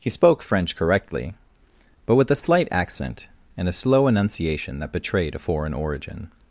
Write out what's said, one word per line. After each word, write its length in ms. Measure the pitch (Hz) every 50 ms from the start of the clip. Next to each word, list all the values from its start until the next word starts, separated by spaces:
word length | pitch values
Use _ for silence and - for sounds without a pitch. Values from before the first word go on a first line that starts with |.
He 80 | _ 117
spoke 320 | - - - 170 156 -
French 340 | - - 104 95 87 82 -
correctly, 600 | - 85 82 95 101 - - 82 64 60 78 95 _ _ _ _ _ _ _ _ _ _ _ _ _ _
but 80 | - 113
with 160 | 131 135 -
a 40 | 143
slight 320 | - - - 165 180 170 -
accent 560 | - 90 - - - - - 64 58 - - - - _ _ _ -
and 140 | - 90 90
a 40 | 87
slow 340 | - - 127 131 135 139
enunciation 720 | 135 113 101 101 104 - - 82 80 78 76 - - 65 71
that 120 | 78 73
betrayed 440 | - 85 - - - 95 85 76 -
a 40 | -
foreign 360 | - - 85 76 76 78 71
origin. 560 | 65 78 78 73 71 - - - - - 85 _ _ _ _